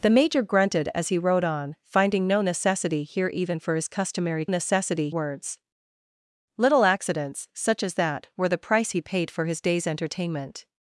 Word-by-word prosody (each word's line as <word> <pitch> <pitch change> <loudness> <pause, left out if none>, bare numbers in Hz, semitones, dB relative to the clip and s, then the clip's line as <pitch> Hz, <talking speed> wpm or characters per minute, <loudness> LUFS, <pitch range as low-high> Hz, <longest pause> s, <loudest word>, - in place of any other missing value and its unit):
The 215 - +5
Major 275 +5 +5
grunted 195 - +2
as 170 -1 -1
he 180 - +1
rode 180 +1 +2
on, 150 -3 -3
finding 195 0 +2
no 200 +2 +3
necessity 180 -3 0
here 185 +5 -2
even 175 -2 -3
for 165 0 -2
his 160 0 -1
customary 175 -4 -3
necessity 180 -3 0
words. 150 -3 -5 1.0
Little 255 +1 +5
accidents, 175 -7 0
such 225 -1 0
as 185 -4 -3
that, 160 -6 -1
were 185 0 +1
the 175 -2 0
price 220 +4 +1
he 175 - -1
paid 170 0 -3
for 165 -2 -3
his 165 -1 -3
day's 175 0 0
entertainment. 160 -2 -5
180 Hz, 170 wpm, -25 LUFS, 160-195 Hz, 1.0 s, The